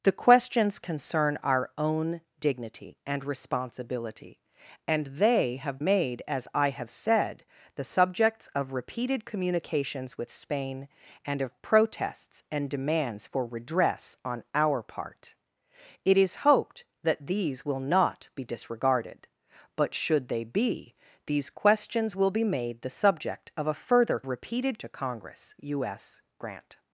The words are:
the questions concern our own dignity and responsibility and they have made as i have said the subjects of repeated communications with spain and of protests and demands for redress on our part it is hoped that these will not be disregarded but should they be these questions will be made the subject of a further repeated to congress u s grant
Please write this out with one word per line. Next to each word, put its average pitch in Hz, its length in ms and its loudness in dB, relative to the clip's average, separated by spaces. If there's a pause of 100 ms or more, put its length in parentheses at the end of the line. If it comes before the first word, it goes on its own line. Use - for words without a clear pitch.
the 190 80 4
questions 240 680 4
concern 151 640 0
our 131 340 2
own 160 440 -2 (180)
dignity 120 640 -4
and 143 180 -4
responsibility 123 1160 -6 (460)
and 156 180 0
they 143 520 2
have 135 260 -6
made 156 420 0
as 135 300 -4
i 143 140 4
have 120 200 -6
said 170 540 0 (320)
the 143 80 -6
subjects 185 720 2
of 135 160 -2
repeated 233 540 -4
communications 165 920 -2
with 117 140 -6
spain 135 560 -6 (380)
and 143 160 -4
of 127 200 -6
protests - 880 0
and 143 220 -2
demands 135 560 -2
for 131 180 -2
redress 120 800 0
on 123 220 -6 (100)
our 147 280 2
part - 520 -12 (680)
it 190 120 6
is 190 280 2
hoped 262 400 4 (180)
that 143 240 0
these 165 380 -2
will 135 160 -2
not 143 560 2
be 131 80 -6
disregarded 117 800 -2 (480)
but - 180 2
should 139 360 2
they 117 160 -2
be 127 500 -2 (300)
these 147 240 0
questions 214 680 2
will 190 160 2
be 220 140 0
made 120 380 -2
the 127 60 -4
subject 151 680 0
of 151 100 -2
a 151 60 0
further 233 520 2
repeated 233 540 -4
to - 120 -12
congress - 680 -8
u 143 260 -4
s - 360 -6 (180)
grant - 360 -12 (180)